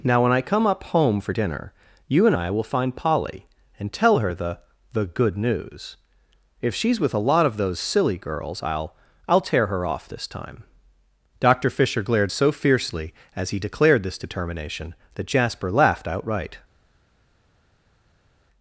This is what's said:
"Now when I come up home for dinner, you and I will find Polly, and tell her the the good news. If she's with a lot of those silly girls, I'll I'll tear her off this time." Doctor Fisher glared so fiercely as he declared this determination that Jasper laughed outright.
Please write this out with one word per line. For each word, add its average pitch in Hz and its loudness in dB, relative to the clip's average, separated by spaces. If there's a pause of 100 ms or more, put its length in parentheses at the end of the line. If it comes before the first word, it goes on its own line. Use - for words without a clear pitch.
"Now 123 4
when 123 4
I 127 4
come 214 0
up 196 0
home 123 2
for - -6
dinner, 92 -4 (340)
you 165 4
and 214 6
I 90 0
will 107 -2
find 127 -2
Polly, 143 -2 (320)
and 101 -6
tell 220 2
her 92 -2
the 87 -6 (340)
the 107 0
good 98 0
news. - -6 (640)
If 120 -2
she's 226 0
with 143 0
a 107 0
lot 156 4
of 110 -2
those 95 -2
silly 135 0
girls, 78 -8
I'll 80 -4 (320)
I'll 180 6
tear 131 2
her 92 -2
off 78 -4
this - -12
time." - -12 (760)
Doctor 127 4
Fisher 123 0
glared 104 2
so 143 2
fiercely 101 -2 (220)
as 95 -4
he 101 -4
declared 123 2
this 92 -8
determination 85 -8 (180)
that 98 -8
Jasper 117 0
laughed 113 2
outright. 95 -6 (2000)